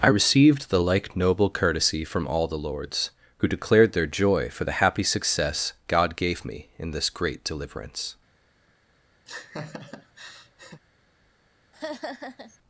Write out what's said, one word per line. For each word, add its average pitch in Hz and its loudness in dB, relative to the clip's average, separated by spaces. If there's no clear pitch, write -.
I 110 6
received 139 4
the 92 4
like 90 0
noble 92 4
courtesy 80 0
from 80 -4
all 80 -2
the 78 -6
lords, 73 -6
who 78 0
declared 110 6
their 82 0
joy 90 0
for - -10
the - -4
happy 95 2
success - -2
God 85 2
gave 87 -4
me - -12
in 82 -8
this 73 -4
great - -6
deliverance. - -10